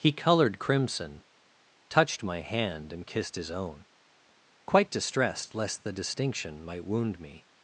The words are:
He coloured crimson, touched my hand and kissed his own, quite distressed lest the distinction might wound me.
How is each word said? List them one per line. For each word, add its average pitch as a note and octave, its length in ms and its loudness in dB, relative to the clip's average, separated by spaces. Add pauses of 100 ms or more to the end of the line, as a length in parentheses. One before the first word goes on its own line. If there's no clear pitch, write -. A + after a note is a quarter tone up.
He D#3 100 6
coloured D3 480 4
crimson, A#2 640 -2 (640)
touched - 340 4
my F2 160 -2
hand E2 540 -4
and F2 120 -10
kissed - 300 -4
his E2 160 -6
own, E2+ 320 -6 (800)
quite G3+ 240 6
distressed - 640 0
lest A2 300 -4
the G#2 80 -4
distinction F#2 720 -4
might E2+ 220 -8
wound G#2+ 340 -2
me. D2+ 240 -16 (200)